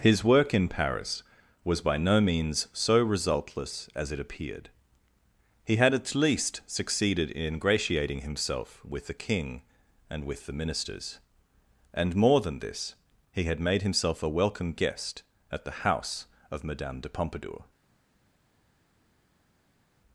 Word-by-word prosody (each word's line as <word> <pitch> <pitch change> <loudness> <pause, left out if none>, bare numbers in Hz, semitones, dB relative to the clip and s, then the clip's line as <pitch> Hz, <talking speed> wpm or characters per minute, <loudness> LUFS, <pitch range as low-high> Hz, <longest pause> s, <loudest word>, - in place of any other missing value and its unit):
His 110 -3 +7
work 140 +5 +7
in 95 -6 +4
Paris 70 -7 -2 0.4
was 85 -1 +1
by 75 - +2
no 95 +7 +5
means 80 -7 +2
so 110 +1 +5
resultless 105 -6 0
as 75 -1 -4
it 75 - -5
appeared. 70 - -10 0.9
He 110 - +2
had 125 +3 +7
at 130 +1 -1
least 150 +2 +2
succeeded 95 -7 +1
in 80 -1 -4
ingratiating 80 -6 +1
himself 75 -1 -4
with - - -9
the - - -7
king 65 -2 -3 0.5
and 75 -1 -7
with 70 0 -8
the - - -8
ministers. 80 +1 -5 0.7
And 85 +1 0
more 125 +7 +7
than 70 -7 -6
this, - - -6 0.4
he 95 - -2
had 80 -2 -2
made 90 +4 +2
himself 90 -5 +1
a - - +1
welcome 90 +1 0
guest 75 - -3 0.3
at - - -7
the - - -9
house - - 0 0.2
of - - -8
Madame 65 -2 -7
de - - -10
Pompadour. - - -7
85 Hz, 135 wpm, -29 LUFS, 75-105 Hz, 0.9 s, His